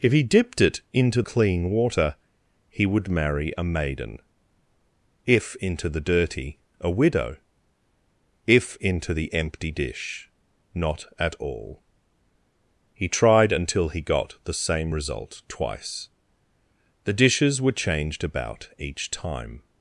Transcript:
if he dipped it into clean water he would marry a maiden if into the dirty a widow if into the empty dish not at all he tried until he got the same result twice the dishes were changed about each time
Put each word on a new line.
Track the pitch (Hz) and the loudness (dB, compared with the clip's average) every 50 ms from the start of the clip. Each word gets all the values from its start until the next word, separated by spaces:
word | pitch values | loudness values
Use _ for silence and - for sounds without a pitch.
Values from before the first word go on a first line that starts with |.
if | - 113 | 4 4
he | 131 156 135 | 4 4 4
dipped | 110 - 220 240 - - - | 6 4 4 4 4 2 4
it | 98 - - - _ _ - | 4 4 2 -2 _ _ 0
into | 127 127 123 107 123 | 2 2 4 2 0
clean | 104 - - 120 110 101 90 87 87 90 | -2 0 2 2 4 4 2 2 0 0
water | 101 113 120 120 - - 78 76 - _ _ _ _ _ _ _ _ _ _ _ | 0 0 0 0 2 2 0 0 0 _ _ _ _ _ _ _ _ _ _ _
he | _ - 107 | _ 0 0
would | 95 98 110 90 95 | 2 2 0 0 0
marry | 90 82 76 73 73 73 76 80 - | -2 0 0 0 -2 -2 -2 -4 -4
a | - 87 | -4 -4
maiden | 87 85 80 73 69 67 65 60 55 53 57 _ _ _ _ _ _ _ _ _ _ _ _ _ _ _ _ _ _ _ _ _ | -2 -2 -2 -2 -2 -4 -6 -8 -10 -12 -16 _ _ _ _ _ _ _ _ _ _ _ _ _ _ _ _ _ _ _ _ _
if | - 123 107 - - - | 4 4 4 4 -2 -10
into | - 95 92 87 - - 85 | -6 -4 -4 -4 -2 -4 -4
the | 73 80 | -4 -2
dirty | 76 92 87 87 85 - - - 65 69 - _ _ _ _ _ | 0 2 2 2 2 2 -2 -8 -8 -10 -12 _ _ _ _ _
a | - 87 | -4 -2
widow | 90 104 139 170 - 80 60 58 65 - _ _ _ _ _ _ _ _ _ _ _ _ _ _ _ _ _ _ _ _ _ | 2 2 2 2 2 0 -4 -4 -8 -14 _ _ _ _ _ _ _ _ _ _ _ _ _ _ _ _ _ _ _ _ _
if | 110 120 123 - - - | 4 4 4 4 0 -12
into | - - 98 90 85 - - 85 | -2 0 0 0 0 -2 -2 -2
the | 80 80 - | -2 -2 -2
empty | - 82 80 78 - _ - 80 | -2 -2 -2 -2 -6 _ -8 -8
dish | 76 - 71 60 - - - - - - - _ _ _ _ _ _ _ _ _ _ | -4 -4 -6 -6 -6 -10 -12 -12 -12 -14 -16 _ _ _ _ _ _ _ _ _ _
not | 87 85 78 76 - - - _ - | -2 -2 -2 -2 -4 -10 -20 _ -4
at | 85 82 - | -4 -4 -2
all | - 67 69 64 53 55 50 - _ _ _ _ _ _ _ _ _ _ _ _ _ _ _ _ _ _ _ _ _ _ _ | -4 -8 -8 -8 -8 -12 -14 -16 _ _ _ _ _ _ _ _ _ _ _ _ _ _ _ _ _ _ _ _ _ _ _
he | _ _ 95 85 | _ _ -4 -4
tried | - - 117 113 110 110 110 104 | 2 4 6 8 8 8 6 6
until | - 78 87 - - 101 85 78 | 2 0 -2 0 0 0 0 0
he | - 82 | -2 -6
got | 73 - 80 69 - - - _ _ | -2 0 0 0 0 -4 -10 _ _
the | - | -8
same | 82 - - - 85 80 80 80 | -6 -6 -2 -2 -2 -2 -2 -2
result | 80 78 71 - 62 52 - - - - _ | -4 -4 -4 -6 -8 -8 -10 -14 -18 -20 _
twice | _ - - - 57 52 - - - - - - _ _ _ _ _ _ _ _ _ _ _ _ _ _ _ _ _ _ _ _ | _ -8 -6 -6 -6 -6 -10 -12 -14 -12 -14 -16 _ _ _ _ _ _ _ _ _ _ _ _ _ _ _ _ _ _ _ _
the | - | -4
dishes | 104 104 127 127 - - 151 143 139 127 | 2 4 4 4 6 4 2 0 0 0
were | 131 135 | -2 -2
changed | 127 - - 95 82 76 76 78 76 - - | -2 -2 -2 -2 -2 0 -2 -4 -4 -6 -8
about | 80 - 69 60 55 57 - - - - - | -6 -6 -6 -8 -8 -10 -14 -18 -20 -14 -12
each | 71 71 71 - - - | -12 -12 -10 -10 -10 -10
time | - - - 87 73 62 58 57 57 64 _ _ _ _ | -10 -8 -8 -8 -8 -8 -10 -12 -14 -16 _ _ _ _